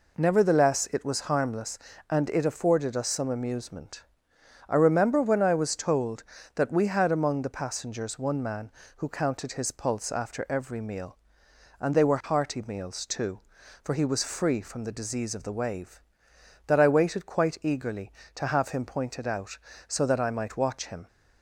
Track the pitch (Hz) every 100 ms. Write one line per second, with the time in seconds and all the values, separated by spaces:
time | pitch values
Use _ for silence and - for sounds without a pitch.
0 | _ - 165 196 185 156 139 131 - 139
1 | 139 127 - 147 131 110 110 - - -
2 | _ 208 - - 151 - 175 165 139 120
3 | 120 - 135 120 123 123 - 92 73 -
4 | _ _ _ _ _ - - 147 160 160
5 | 208 294 226 214 190 165 151 - - 147
6 | 120 113 - - - - 147 170 202 196
7 | 185 160 151 143 131 - 131 - 123 113
8 | 113 - 135 143 120 107 110 - - _
9 | 147 - 147 127 131 - 123 - 135 110
10 | - 117 113 - - 135 127 117 110 98
11 | 92 - _ _ _ _ _ _ 139 156
12 | 147 139 - 151 139 127 113 101 92 -
13 | - - 107 95 _ _ - - - 143
14 | 143 135 - - 175 120 - 123 113 110
15 | 107 123 113 110 104 104 120 95 87 -
16 | _ _ _ _ - _ - 147 147 147
17 | 170 190 - - 165 - 156 139 131 104
18 | 98 - - - 135 147 131 135 120 143
19 | 127 - 120 104 98 - - - - -
20 | 135 127 120 113 107 - 131 - - 87
21 | 101 _ _ _